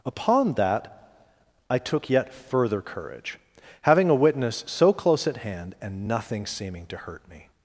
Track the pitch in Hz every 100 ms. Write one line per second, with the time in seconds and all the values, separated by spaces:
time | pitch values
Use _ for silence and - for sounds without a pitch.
0 | - - - 254 247 120 95 107 - -
1 | - _ _ _ _ _ _ 127 - 151
2 | - 131 120 - - 131 120 101 - 98
3 | 73 64 - - _ _ - - - 160
4 | 185 135 151 143 120 - - - 175 202
5 | 175 156 160 123 107 90 87 - 107 98
6 | 104 113 - 107 104 - 98 87 85 -
7 | - 80 - - _ _